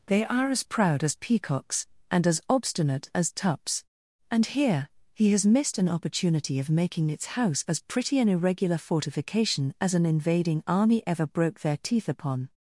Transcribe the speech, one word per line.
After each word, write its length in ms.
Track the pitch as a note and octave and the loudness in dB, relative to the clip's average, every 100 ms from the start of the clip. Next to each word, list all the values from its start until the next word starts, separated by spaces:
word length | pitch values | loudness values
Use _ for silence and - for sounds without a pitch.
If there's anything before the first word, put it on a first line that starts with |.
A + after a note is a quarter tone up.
| - | 0
They 180 | G3+ | -2
are 240 | A3 B3 C4+ | 0 -2 0
as 140 | C4 | -2
proud 400 | - - F#3 C#3+ | -4 0 2 2
as 120 | D3+ | -2
peacocks, 720 | - - A3+ - C3+ - - - - _ | -4 -2 -2 0 -4 -4 -8 -8 -20 _
and 180 | F3+ E3+ | 2 2
as 140 | E3 - | 0 0
obstinate 600 | C4 - - D3 C3+ - | 0 0 -2 0 -2 -4
as 180 | F3+ E3+ | -4 -4
tups 520 | - F#3+ C#3+ - - _ _ _ _ _ | -2 -2 -2 -6 -8 _ _ _ _ _
and 140 | A#3 | -2
here 420 | A3 C4 C#4+ D3 C#3+ - _ | 0 0 0 0 -4 -14 _
he 180 | - G#3+ | 0 2
has 120 | G3+ | 4
missed 320 | G3+ B3+ D4 - | 4 4 2 0
an 120 | F3+ | 0
opportunity 680 | E3+ D#3+ - F3+ D#3+ - C3+ | 0 -4 -2 0 0 0 -4
of 120 | C#3 | 0
making 400 | D#3+ F3 - D#3 | 0 0 0 -2
its 160 | D3+ - - | -2 -6 -2
house 280 | A3+ C3+ - | -2 -2 -4
as 140 | E3 | -6
pretty 360 | - B3 B3 C#4 | -4 -4 0 2
an 120 | A3 | 2
irregular 480 | F3+ F3+ F#3 F#3 E3+ | 2 0 0 0 -2
fortification 960 | - E3 C#3+ D3+ - G#3+ A3 - C3+ - | 0 -2 -2 -6 -4 -2 0 -2 -4 -2
as 140 | F#3+ | 0
an 120 | F3 | 2
invading 580 | E3+ D#3 D#3+ E3+ E3+ D#3 | 2 2 2 0 0 -2
army 380 | - F3+ A3 A3+ | 0 2 4 2
ever 220 | - E3 D3+ | 0 -2 -2
broke 320 | - E3 - | 0 -2 0
their 180 | D#3 D3 | -4 -4
teeth 240 | - A#3 - | -2 -2 -2
upon. 420 | D3 C#3+ C3 B2+ _ _ | -4 -4 -4 -6 _ _